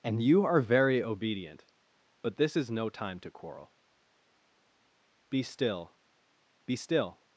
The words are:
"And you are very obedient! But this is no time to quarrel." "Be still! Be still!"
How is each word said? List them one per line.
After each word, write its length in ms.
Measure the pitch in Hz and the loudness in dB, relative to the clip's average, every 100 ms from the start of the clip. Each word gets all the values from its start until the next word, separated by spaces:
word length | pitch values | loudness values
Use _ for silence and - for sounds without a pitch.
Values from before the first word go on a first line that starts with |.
"And 200 | 123 110 | -2 2
you 200 | 117 180 | 6 6
are 160 | 202 170 | 6 2
very 420 | 110 123 135 127 | 4 4 4 2
obedient! 600 | 117 104 110 101 82 76 _ _ _ _ _ _ | 0 -4 -4 -4 -8 -16 _ _ _ _ _ _
But 140 | 117 | -8
this 220 | 101 156 170 | 0 0 0
is 140 | 120 | -2
no 180 | 113 110 | -4 -4
time 320 | - 104 90 | -6 -8 -8
to 100 | 82 | -14
quarrel." 440 | - 82 69 71 _ _ _ _ _ _ _ _ _ _ _ _ _ _ _ _ | -14 -14 -14 -18 _ _ _ _ _ _ _ _ _ _ _ _ _ _ _ _
"Be 120 | 135 | -4
still! 500 | 120 - 120 92 85 _ _ _ _ _ _ _ - | -4 -2 -2 -2 -10 _ _ _ _ _ _ _ -6
Be 100 | |
still!" 480 | 123 - 160 95 - _ | -6 0 0 0 -8 _